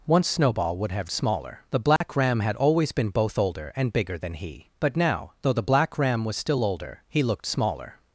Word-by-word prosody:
Once 170 Hz, +3 st, +5 dB
Snowball 110 Hz, -, +1 dB
would 105 Hz, +1 st, -3 dB
have 95 Hz, -3 st, -5 dB
smaller. -, -, -2 dB
The -, -, +1 dB
black 155 Hz, +5 st, +2 dB
ram 125 Hz, -4 st, +3 dB
had 105 Hz, 0 st, -1 dB
always 150 Hz, +2 st, +3 dB
been 110 Hz, -, -1 dB
both 110 Hz, +1 st, 0 dB
older 85 Hz, -5 st, -2 dB
and 130 Hz, -4 st, 0 dB
bigger 95 Hz, -6 st, -1 dB
than 85 Hz, +1 st, -8 dB
he. 80 Hz, -, -12 dB
But -, -, 0 dB
now, 170 Hz, -2 st, +1 dB
though 135 Hz, -2 st, +2 dB
the 115 Hz, -2 st, -1 dB
black 135 Hz, +4 st, +3 dB
ram 125 Hz, -6 st, +1 dB
was 110 Hz, -1 st, -3 dB
still 135 Hz, -7 st, 0 dB
older, 95 Hz, -5 st, -5 dB
he 150 Hz, -, +1 dB
looked 110 Hz, -6 st, -2 dB
smaller. -, -, -2 dB
120 Hz, 215 wpm, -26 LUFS, 100-145 Hz, -, Once